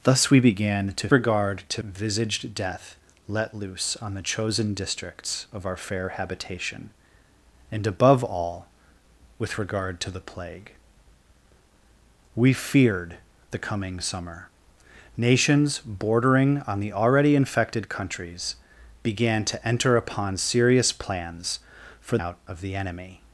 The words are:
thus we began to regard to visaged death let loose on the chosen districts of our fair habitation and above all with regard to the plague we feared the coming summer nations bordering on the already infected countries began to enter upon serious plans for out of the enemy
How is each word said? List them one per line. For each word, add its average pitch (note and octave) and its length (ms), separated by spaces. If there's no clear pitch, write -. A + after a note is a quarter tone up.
thus - 280
we C#3 80
began G2+ 560
to - 140
regard G#2+ 600
to - 160
visaged G#2 680
death - 440
let A2 260
loose G2 480
on G2+ 140
the F#2+ 80
chosen A2 500
districts - 720
of F#2+ 120
our - 100
fair F#2 400
habitation F#2 720
and A2 160
above B2 380
all F2+ 440
with - 200
regard F#2 420
to G2 100
the F2+ 100
plague F2 500
we B2 200
feared G2 600
the G#2+ 80
coming F#2 420
summer F2 480
nations C#3+ 680
bordering B2+ 840
on G2+ 120
the G#2 140
already C3+ 420
infected A#2+ 540
countries F2+ 680
began A2 420
to - 240
enter A#2+ 280
upon G2+ 420
serious A#2+ 540
plans E2+ 680
for - 140
out F2 200
of E2+ 120
the F#2+ 140
enemy F#2 440